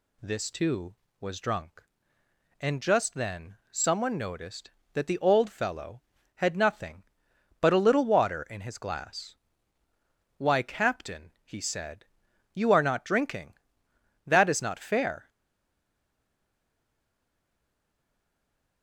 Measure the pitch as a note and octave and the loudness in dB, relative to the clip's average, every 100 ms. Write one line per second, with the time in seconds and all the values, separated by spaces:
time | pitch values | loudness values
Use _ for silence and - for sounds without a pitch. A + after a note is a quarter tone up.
0 | _ _ G2 G#2+ - - E3 A2+ F2 - | _ _ -8 -6 -6 -4 -2 -2 -6 -16
1 | _ _ G2 F#2 A#2+ G#2 E2 - _ _ | _ _ -10 -6 -4 -4 -6 -20 _ _
2 | _ _ _ _ _ _ C#3+ C#3+ E3+ A3 | _ _ _ _ _ _ -4 -4 2 2
3 | - C3 A2 F2 E2 G2+ _ - - F3+ | 0 -6 -6 -6 -14 -20 _ -2 0 0
4 | B3 G3 G2+ E2+ F2 - - _ _ C#3+ | -2 -4 -6 -8 -12 -14 -20 _ _ -6
5 | D3 F3+ F3 G#3 A3 - G#2+ D#2+ D2 A#2 | -2 2 6 4 4 -2 -4 -4 -12 -16
6 | _ _ _ _ F3+ F3 G#3+ - E2 E2 | _ _ _ _ -2 2 0 0 -14 -16
7 | _ _ _ _ _ _ D#3+ F#3 G3+ C#4 | _ _ _ _ _ _ 4 6 6 4
8 | A#3+ G3 G#2 E2 - G#2+ A2 - G2+ D#2 | 4 4 2 -2 -10 -10 -12 -10 -8 -8
9 | - - - _ _ _ _ _ _ _ | -10 -16 -16 _ _ _ _ _ _ _
10 | _ _ _ _ C#3 C3+ B2 - A3 - | _ _ _ _ 2 2 0 -2 -2 -2
11 | - D#2+ D2 _ _ G#2+ - G#2 D#2 F2+ | -12 -14 -16 _ _ -10 -8 -8 -10 -14
12 | _ _ _ _ _ F3+ A3+ F3+ C#3+ B2 | _ _ _ _ _ -2 4 6 4 -2
13 | - G3+ C#4+ G2+ D2+ _ _ _ _ _ | 0 -2 0 -8 -12 _ _ _ _ _
14 | _ _ - E3 F#3+ D3+ A#2 F#2 - A3 | _ _ 2 4 4 2 -4 -6 -2 -2
15 | C4+ - _ _ _ _ _ _ _ _ | -2 -8 _ _ _ _ _ _ _ _
16 | _ _ _ _ _ _ _ _ _ _ | _ _ _ _ _ _ _ _ _ _
17 | _ _ _ _ _ _ _ _ _ _ | _ _ _ _ _ _ _ _ _ _
18 | _ _ _ _ _ _ _ _ | _ _ _ _ _ _ _ _